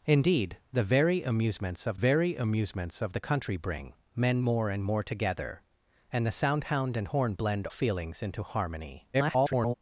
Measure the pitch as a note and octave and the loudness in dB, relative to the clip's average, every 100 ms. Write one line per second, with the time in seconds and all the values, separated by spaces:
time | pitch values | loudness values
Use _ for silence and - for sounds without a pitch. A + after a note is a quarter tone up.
0 | - D3 D3+ E3 F#2 - _ B2+ G2 C3 | 6 6 6 4 0 -6 _ -2 2 4
1 | E3 F3+ C3 A2+ A2 G2 F#2+ F2 A#2+ G2+ | 4 2 0 2 2 0 -4 -2 -4 0
2 | B2 D3 F3 D3 A2+ A2 G#2 G2 F2 - | 2 4 2 0 0 0 0 -2 -6 -4
3 | G#2 G#2+ - C#3+ - F#2 F#2+ D2+ C2+ - | -4 -4 -2 -2 0 -4 -4 -6 -8 -18
4 | _ A#2 B2 B2 B2 A#2 G#2+ G2+ G2 G#2+ | _ 0 2 2 2 2 0 -2 0 0
5 | - G#2 G2+ F2+ B1+ - _ _ _ _ | -2 -2 -2 -2 -6 -10 _ _ _ _
6 | _ B2 A#2 - C#3+ D3 - C#3+ C3 A#2 | _ 0 0 2 0 0 0 -2 -2 -2
7 | G2+ D3 B2 F#2+ G#2+ G2+ F#2+ - B2 F#2 | -2 0 0 0 -2 -2 -4 -2 -2 0
8 | E2 E2 G#2 - - A2+ F2 D#2+ D2+ C2 | -4 -6 -6 -6 -4 -4 -4 -4 -8 -14
9 | _ C3 D3 C3 C#3 B2+ A#2 A#2+ | _ 0 2 2 2 2 0 0